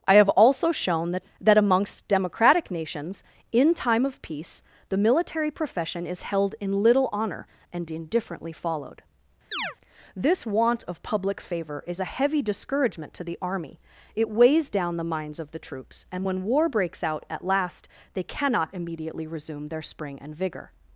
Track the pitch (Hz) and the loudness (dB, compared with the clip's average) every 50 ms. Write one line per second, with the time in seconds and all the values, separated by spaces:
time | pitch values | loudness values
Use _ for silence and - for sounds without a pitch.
0 | _ - 196 208 202 185 - 175 214 262 269 - - 330 320 - - 190 170 160 | _ 8 8 8 8 8 8 8 8 8 6 4 0 0 0 0 0 0 0 0
1 | 170 170 180 214 _ _ _ _ - 214 208 214 208 202 185 185 202 - - - | 0 -2 -2 -4 _ _ _ _ 4 6 6 6 6 6 4 4 4 0 -4 -8
2 | _ - 196 190 190 180 - - 220 247 320 359 - - 185 165 160 - - 151 | _ 0 2 2 2 -2 0 4 6 6 6 6 2 -2 -6 -6 -4 -6 -6 -8
3 | 143 170 202 - - _ _ _ _ _ - 233 277 320 339 - - 247 226 233 | -8 -8 -8 -10 -14 _ _ _ _ _ 2 4 4 4 4 2 2 2 2 2
4 | 254 277 262 _ - - 160 143 - - - - _ _ _ _ _ _ 190 196 | 2 0 -4 _ -10 -8 -8 -6 -6 -6 -8 -8 _ _ _ _ _ _ 0 2
5 | 202 220 254 320 339 - - 320 302 302 294 - 320 - - 180 160 - - 170 | 4 4 4 4 2 0 -2 -2 -2 -4 -2 -4 -6 -4 -4 -6 -6 -4 -6 -6
6 | 175 151 180 - - - 202 196 202 196 196 - 202 196 196 196 208 226 247 269 | -6 -6 -6 -6 -6 -2 0 0 0 0 -2 -6 -4 -2 -2 2 4 4 4 4
7 | 269 - - 202 220 202 131 101 - _ _ _ _ _ - 175 175 165 160 165 | 2 0 -2 -4 -4 -4 -6 -8 -12 _ _ _ _ _ -8 -8 -6 -6 -8 -8
8 | 165 156 220 233 - - 170 - - 165 160 - - 170 165 151 139 - - - | -6 -2 -2 -2 -2 -2 -12 -10 -10 -12 -12 -6 -4 -4 -4 -4 -6 -10 -16 -18
9 | _ _ _ _ _ _ _ _ _ _ - - 855 659 508 _ _ _ _ - | _ _ _ _ _ _ _ _ _ _ -10 -8 -8 -10 -10 _ _ _ _ -20
10 | - - _ 190 180 285 370 - - 226 202 214 226 233 240 226 - - 175 - | -20 -16 _ -2 0 0 0 0 -2 -2 0 2 2 2 0 0 -4 -10 -10 -10
11 | - - 220 202 180 196 202 - - - 175 170 160 156 147 143 - 170 175 180 | -6 -4 -4 -2 -2 -2 -4 -4 -6 -6 -6 -6 -6 -6 -8 -8 -6 -8 -6 -6
12 | 185 170 - - 269 285 302 302 226 208 202 - - - 269 285 285 220 - 165 | -6 -6 -2 -2 -2 0 0 0 0 -2 -4 -4 -4 -4 -2 0 0 0 -2 -6
13 | 151 - - - 175 165 165 - 185 180 190 185 160 131 - _ _ _ _ - | -12 -12 -10 -10 -8 -8 -6 -6 -6 -4 -4 -4 -6 -8 -14 _ _ _ _ -20
14 | - _ - 214 226 220 214 220 240 262 294 330 302 - - 196 175 175 170 165 | -20 _ -2 -2 -2 0 6 6 6 8 8 4 2 2 0 0 0 0 -2 -2
15 | 165 170 160 156 151 151 151 - 160 151 - 156 - - 143 131 127 _ - - | -2 -2 -4 -4 -6 -6 -8 -10 -10 -10 -10 -12 -10 -10 -12 -12 -10 _ -10 -10
16 | - _ - 185 190 190 185 185 185 202 247 294 320 320 240 220 185 170 - - | -8 _ -6 -4 -2 -2 -2 -2 -2 0 0 2 2 2 0 0 -2 -2 -4 -4
17 | - 160 156 - - _ 160 - - 185 190 196 185 175 - - - _ _ - | -4 -4 -4 -4 -6 _ -10 -6 -2 0 0 0 0 -2 -6 -10 -12 _ _ -20
18 | - _ _ 190 175 - - - 285 277 240 180 165 - - 180 170 165 165 160 | -20 _ _ -8 -8 -6 -6 -4 -2 0 0 0 -2 -2 -4 -8 -8 -6 -6 -6
19 | 156 160 - 160 160 156 165 151 - - 151 147 151 151 165 156 151 - - - | -8 -8 -6 -8 -8 -6 -8 -8 -8 -8 -8 -8 -8 -6 -6 -6 -6 -8 -10 -8
20 | 156 143 139 - - 151 151 156 185 180 - 131 110 - _ _ _ _ - | -10 -10 -10 -10 -12 -12 -6 -4 -4 -4 -4 -8 -16 -16 _ _ _ _ -20